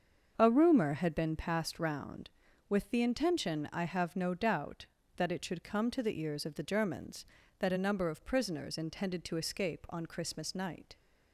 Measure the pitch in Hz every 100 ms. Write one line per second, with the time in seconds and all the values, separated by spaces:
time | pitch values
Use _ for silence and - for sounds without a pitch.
0 | _ _ _ - 226 240 339 285 147 156
1 | 180 156 160 160 - 165 156 - 165 143
2 | - - - _ _ _ _ 202 - 240
3 | 240 233 330 339 180 156 147 170 170 185
4 | 175 185 180 175 226 175 - - - _
5 | _ - 175 175 - 170 - 208 233 269
6 | 220 - 156 147 156 147 151 196 - -
7 | 85 - - - - _ 190 185 196 202
8 | 170 156 - 262 196 151 127 151 160 -
9 | 190 175 - 165 156 - 185 - - 170
10 | 165 - 165 - 156 - 190 - - -
11 | _ _ _